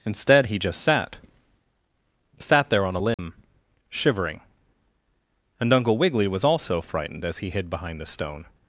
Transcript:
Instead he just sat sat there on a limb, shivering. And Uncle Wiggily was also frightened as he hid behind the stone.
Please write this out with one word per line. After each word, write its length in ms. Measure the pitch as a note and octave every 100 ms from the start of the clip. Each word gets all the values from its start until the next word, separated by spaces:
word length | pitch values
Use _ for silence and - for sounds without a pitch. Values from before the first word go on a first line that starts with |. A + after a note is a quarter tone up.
Instead 420 | A2+ G#2+ - C#3 A#2
he 120 | G2+
just 220 | F#2 -
sat 360 | - C#3+ - - - _ _ _ _ _ _ _ _ _ _ _
sat 320 | - D3 C#3
there 160 | G#2 F#2+
on 80 |
a 40 | F#2
limb, 360 | G#2+ A2 E2+ - _ _ _ _ _
shivering. 500 | - D3 G2+ E2+ - _ _ _ _ _ _ _ _ _ _ _ _
And 140 | A#2+
Uncle 240 | B2+ A#2 A2
Wiggily 280 | F3+ A#2+ G2+
was 160 | F#2+
also 380 | C#3+ D#3+ - F2
frightened 460 | - E2 D2 D#2 E2+
as 140 | -
he 100 | G2
hid 200 | F#2+ F2
behind 300 | E2 F2 D#2+
the 60 | D#2
stone. 400 | - D2+ D2 D2 _